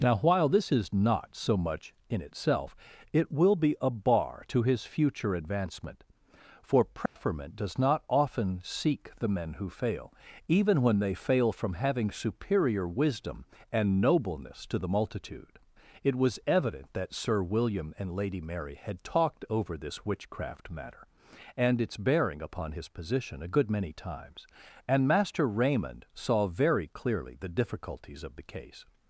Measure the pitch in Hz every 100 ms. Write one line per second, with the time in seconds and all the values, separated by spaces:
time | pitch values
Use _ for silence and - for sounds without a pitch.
0 | 123 107 160 185 160 196 - 131 98 98
1 | 107 104 - - - 101 85 78 - _
2 | _ 107 73 - 160 120 67 - - -
3 | - 156 - 143 185 196 151 151 131 117
4 | 123 113 67 62 - 127 117 123 - -
5 | 151 - 107 90 78 101 95 - - -
6 | - _ _ - - - - 135 110 -
7 | - - - 78 71 107 101 - 131 151
8 | - 131 147 - 98 92 - - 156 143
9 | - - 110 95 82 78 95 - 120 80
10 | - _ - - - 180 208 170 123 104
11 | 101 95 - 127 120 - 107 85 135 127
12 | 107 - 113 - - 196 143 101 87 90
13 | 151 120 - 60 - - - 110 104 95
14 | 113 165 101 73 64 - - 107 85 98
15 | 110 98 - 67 - - _ - - -
16 | 139 127 131 - - 180 131 71 71 98
17 | 92 - - 107 90 107 120 98 78 -
18 | 95 90 101 92 80 85 73 71 - 95
19 | - 165 165 - - 110 104 80 78 -
20 | - 101 - - 65 - - 165 123 -
21 | - _ - - - - 123 123 113 -
22 | 104 160 117 76 76 - 80 76 - -
23 | 82 131 - 69 85 147 110 107 85 -
24 | 95 76 - - - - - - - 135
25 | 135 180 202 - 135 104 131 135 69 60
26 | - - - 113 101 85 151 123 76 -
27 | 127 104 62 73 92 85 117 82 - 69
28 | - 69 71 65 - - 65 - - _